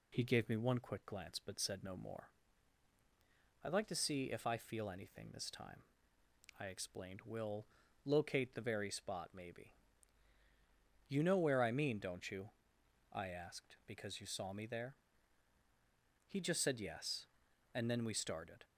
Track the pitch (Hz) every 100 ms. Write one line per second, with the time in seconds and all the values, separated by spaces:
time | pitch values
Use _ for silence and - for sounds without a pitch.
0 | _ - 120 120 110 110 120 123 - 101
1 | - 101 82 - - 101 - 95 98 92
2 | 52 - - _ _ _ _ _ _ _
3 | _ _ _ _ _ _ - 185 214 165
4 | - 143 127 113 123 117 - 113 104 92
5 | 101 - 110 - - - 50 - - _
6 | _ _ _ _ - - 101 92 - -
7 | 92 98 117 113 107 104 - - _ _
8 | 135 147 147 139 123 - 117 107 101 -
9 | - 92 82 95 87 - - - _ _
10 | - _ - - - - _ _ _ -
11 | _ 139 165 190 160 131 120 127 147 107
12 | 98 90 - 98 101 _ _ _ _ _
13 | _ - 95 87 87 - _ - - 104
14 | 104 - 101 - 95 101 110 117 123 -
15 | _ _ _ _ _ _ _ _ _ _
16 | _ _ _ 202 175 165 151 123 95 76
17 | - - - _ _ _ _ 127 117 120
18 | 113 104 - 80 82 87 -